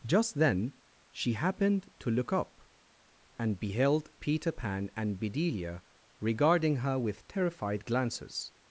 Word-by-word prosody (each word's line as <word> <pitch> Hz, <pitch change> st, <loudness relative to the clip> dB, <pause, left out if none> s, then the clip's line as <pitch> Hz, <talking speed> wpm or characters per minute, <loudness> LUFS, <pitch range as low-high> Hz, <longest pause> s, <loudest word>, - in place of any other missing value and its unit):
Just 210 Hz, -, +3 dB
then 135 Hz, -5 st, +3 dB, 0.4 s
she 120 Hz, -, 0 dB
happened 195 Hz, -, +1 dB
to 125 Hz, -, -3 dB
look 120 Hz, +2 st, +1 dB
up, -, -, -1 dB, 0.8 s
and 110 Hz, -5 st, -1 dB
beheld 135 Hz, +9 st, +2 dB
Peter 155 Hz, +3 st, 0 dB
Pan 100 Hz, -7 st, -4 dB
and 105 Hz, -3 st, -2 dB
Bedelia 105 Hz, -, -2 dB, 0.4 s
regarding 150 Hz, +8 st, +4 dB
her 135 Hz, +1 st, 0 dB
with 110 Hz, -4 st, -3 dB
terrified 135 Hz, -, -2 dB
glances. 120 Hz, 0 st, -2 dB
125 Hz, 125 wpm, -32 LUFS, 105-160 Hz, 0.8 s, regarding